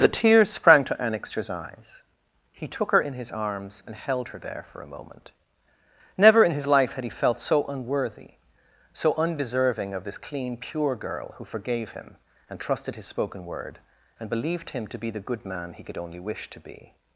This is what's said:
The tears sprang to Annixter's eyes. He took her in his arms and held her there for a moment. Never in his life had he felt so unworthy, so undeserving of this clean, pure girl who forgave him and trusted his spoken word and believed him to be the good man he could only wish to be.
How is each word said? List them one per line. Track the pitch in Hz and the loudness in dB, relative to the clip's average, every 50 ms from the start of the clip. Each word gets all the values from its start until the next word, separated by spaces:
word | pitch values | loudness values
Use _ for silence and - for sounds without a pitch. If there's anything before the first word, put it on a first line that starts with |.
The | 135 135 - | 6 4 4
tears | - - 220 220 226 208 - | 4 4 6 8 8 6 4
sprang | - - - 170 156 143 131 | 0 4 8 8 8 8 8
to | - - - | 0 -2 -2
Annixter's | 131 113 110 104 - - - 113 101 - | -2 -2 -2 -4 -6 -6 -6 -6 -4 -4
eyes. | 92 87 80 - - - 110 - - - _ _ _ _ _ _ _ _ _ _ | -6 -6 -8 -10 -14 -18 -20 -20 -20 -20 _ _ _ _ _ _ _ _ _ _
He | _ - 160 | _ -10 -10
took | - - - 214 - | -10 -4 -4 0 4
her | - 185 | 4 2
in | - 147 131 | 2 2 -6
his | 123 120 - | -6 -8 -6
arms | - 110 107 104 101 98 101 101 - - _ | -4 -4 -2 -2 -2 -4 -6 -10 -12 -14 _
and | - 107 | -14 -14
held | - - - 131 127 123 - | -8 -4 -2 -2 -2 -4 -6
her | - 90 | -10 -12
there | - - - - - - - | -10 -10 -10 -10 -12 -12 -16
for | - | -14
a | 69 | -14
moment. | 73 71 - - - - - _ - _ _ _ _ _ _ _ _ _ _ _ _ _ _ - _ _ | -12 -12 -12 -12 -14 -18 -20 _ -20 _ _ _ _ _ _ _ _ _ _ _ _ _ _ -20 _ _
Never | - 190 220 208 226 208 | 8 8 8 10 10 6
in | 175 151 | 6 4
his | 147 135 | 0 2
life | 139 143 135 135 117 - | 4 6 6 6 4 0
had | 135 123 | -6 -6
he | 117 | -6
felt | - - - 127 117 - | -2 2 2 2 2 2
so | - - 160 147 - | 0 2 2 2 2
unworthy, | - 143 135 123 117 139 139 131 113 - - - - _ _ _ _ _ _ _ _ _ _ _ _ _ | 0 -4 -6 -4 -2 -2 -2 -2 -4 -6 -10 -20 -20 _ _ _ _ _ _ _ _ _ _ _ _ _
so | - - 156 151 | 2 2 2 4
undeserving | - 160 170 165 143 135 113 120 131 131 127 113 110 98 98 98 | 4 0 0 0 -2 -2 0 2 2 4 4 2 0 -4 -4 -4
of | 92 92 | -4 -6
this | 101 - | -6 -10
clean, | - - - 147 139 127 123 123 | -8 -10 -8 -6 -4 -4 -4 -6
pure | 117 - - - 156 151 143 127 | -6 -10 -8 -2 0 0 0 0
girl | 104 - 90 85 69 55 - - | -2 -4 -6 -6 -6 -8 -10 -10
who | - - | -12 -12
forgave | - - 107 104 127 120 117 113 - | -8 -8 -8 -2 -2 -2 -2 -2 -6
him | - - - - - _ _ _ _ _ _ _ | -8 -12 -14 -14 -20 _ _ _ _ _ _ _
and | 101 - | -12 -10
trusted | - - 139 - - - 113 | -2 -2 -2 -2 -2 -8 -8
his | 113 101 | -8 -10
spoken | - - - 110 101 - 95 90 | -6 -2 -2 -4 -2 -4 -10 -8
word | 85 82 71 76 76 73 - _ _ _ _ _ _ _ _ | -8 -8 -6 -8 -10 -12 -16 _ _ _ _ _ _ _ _
and | 113 | -6
believed | 104 113 113 127 160 175 165 - - | -4 -4 -2 -2 -2 -4 -4 -6 -8
him | - 127 110 | -6 -6 -6
to | 98 - | -6 -8
be | 110 110 113 | -6 -6 -6
the | 101 107 | -6 -6
good | 104 - 123 110 - | -4 -4 -6 -4 -4
man | 98 92 90 85 87 90 | -6 -4 -4 -6 -6 -10
he | - 90 | -12 -12
could | - 87 85 | -10 -8 -8
only | 87 85 85 90 | -8 -8 -10 -8
wish | 90 104 107 - - - | -6 -6 -6 -6 -10 -12
to | - - | -14 -16
be. | _ - - - - - _ _ _ _ _ | _ -16 -16 -16 -18 -20 _ _ _ _ _